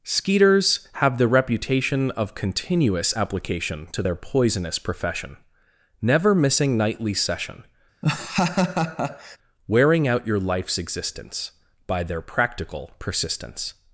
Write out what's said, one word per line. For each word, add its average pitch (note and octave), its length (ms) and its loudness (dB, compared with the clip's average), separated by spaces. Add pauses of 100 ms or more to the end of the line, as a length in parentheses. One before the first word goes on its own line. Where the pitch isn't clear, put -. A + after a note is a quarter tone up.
Skeeters G3 880 2
have C3 260 2
the B2 80 6
reputation C3 840 2
Of G#2+ 240 -4
continuous G2+ 800 0
application F2 800 -4
To - 100 -4
their F2+ 160 0
poisonous G2+ 600 0
profession; - 600 -6 (680)
Never E3 320 4
missing C#3 420 2
nightly G#2+ 380 0
session, - 480 -6 (2000)
Wearing C#3+ 400 4
out B2 180 0
your G#2+ 140 0
life's F#2 400 -2
existence - 720 -8 (360)
By F2+ 160 -2
their E2 200 -6
practical - 760 -4
persistence. - 760 -6 (180)